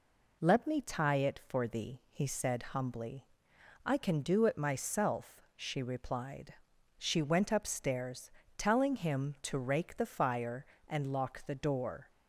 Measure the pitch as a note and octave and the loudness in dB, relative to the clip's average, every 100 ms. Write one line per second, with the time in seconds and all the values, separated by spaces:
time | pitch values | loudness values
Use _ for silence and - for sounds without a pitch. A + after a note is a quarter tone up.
0 | _ _ _ _ D#3+ A3+ D4+ D#4 - - | _ _ _ _ 6 6 4 -2 -2 0
1 | D3 C#3+ C#3 - - C3 A#2 A#2 G2+ B2+ | 2 4 2 -2 -4 -2 0 -2 -6 -10
2 | _ - C#3 - C3 B2 - C3+ C3 A#2+ | _ -6 -4 -2 -2 -2 -4 -4 -4 -6
3 | A#2 C3+ _ _ _ _ - - - C#4+ | -8 -10 _ _ _ _ -20 -10 -2 0
4 | - D#3 C#3 G3 A3+ - D3 C3+ - - | 2 0 2 4 4 2 -2 -2 -2 0
5 | G3+ A#2 - - _ _ - C#3+ B2 B2+ | 0 0 -6 -20 _ _ -6 -4 -4 -6
6 | - B2 C3 C#3+ - - _ _ _ _ | -4 -4 -4 -12 -16 -18 _ _ _ _
7 | - E3+ D3 E3 G#3 G#3+ - - C#3+ B2+ | 0 0 4 2 4 0 0 -4 -2 -2
8 | B2+ B2+ - - - - G#3 A#3 C4+ C4 | -4 -8 -14 -20 -20 -2 4 4 4 2
9 | E3+ C3+ C#3+ C#3+ - C#3+ B2+ C#3+ F3 - | 0 2 0 -4 -4 -2 2 0 0 -4
10 | A#3 - C#3 A#2+ A#2 B2 - - - D#3 | -6 0 0 2 -4 -6 -10 -20 -4 -2
11 | C3+ C3+ C3 - - C#3 D3+ C3+ A#2+ E2 | 0 -2 -2 -6 -8 -2 0 0 -2 -8
12 | - _ | -14 _